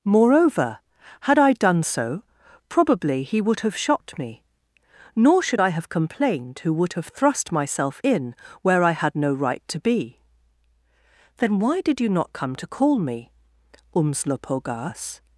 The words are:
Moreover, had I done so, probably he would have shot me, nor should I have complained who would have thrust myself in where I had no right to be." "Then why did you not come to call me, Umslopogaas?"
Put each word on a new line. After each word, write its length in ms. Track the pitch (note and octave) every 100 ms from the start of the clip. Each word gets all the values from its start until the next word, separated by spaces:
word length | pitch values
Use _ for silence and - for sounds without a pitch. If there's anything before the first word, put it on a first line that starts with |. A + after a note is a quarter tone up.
Moreover, 760 | G3+ G#3+ A#3 D4 E4+ - B2 A2 _ _ - -
had 160 | - C#4+
I 160 | C#4
done 300 | C4 G3 E3+
so, 420 | D#3 - A#2 E3 _ _ _ - _
probably 540 | - D#4 A#3+ D3+ C3
he 180 | C3+ G#3+
would 200 | G#3 A3
have 160 | A3 -
shot 360 | - D4 - -
me, 260 | B2 A2 _ _ _ _ _ _ -
nor 280 | - B3 F4+
should 180 | - A#3
I 120 | F#3+
have 180 | E3 -
complained 720 | E3+ D#3+ - C#4 D#3 B2 C3
who 140 | E3+
would 200 | D#3+ F3
have 120 | - -
thrust 460 | - - - -
myself 480 | D#3+ C#3+ - C#3 -
in 320 | C#4 G#3 B2 - - -
where 220 | F#3 F#3
I 80 | F3
had 260 | D#3+ D#3 D3+
no 160 | C#3+
right 280 | C3+ C3+ C3 -
to 120 | D#3+
be." 400 | A#3 A#3+ A#2 _ _ _ _ _ _ _ _ _ _ _ _ _
"Then 220 | A3+ G3+
why 220 | A3+ F4+
did 180 | E4+ C4+
you 100 | A#3
not 220 | F3+ -
come 240 | - C3 C3
to 100 | -
call 320 | - C#4+ C#4
me, 340 | D3 A#2 A#2 _ _ _ _ - _
Umslopogaas?" 1300 | F3 D3+ C#3+ D3 C3 - C3+ C3+ A#2 C#3 - - - _